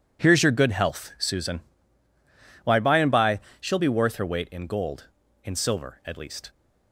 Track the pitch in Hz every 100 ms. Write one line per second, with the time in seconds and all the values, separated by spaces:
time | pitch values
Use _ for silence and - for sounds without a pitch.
0 | _ _ 160 165 160 120 135 98 92 -
1 | - - - 95 87 85 - _ _ _
2 | _ _ _ _ - - - 113 123 156
3 | 151 120 110 104 - _ - 185 165 113
4 | 113 - 92 85 87 87 85 104 85 69
5 | - _ _ _ - 90 - 101 65 -
6 | - 80 73 - - _ _ _ _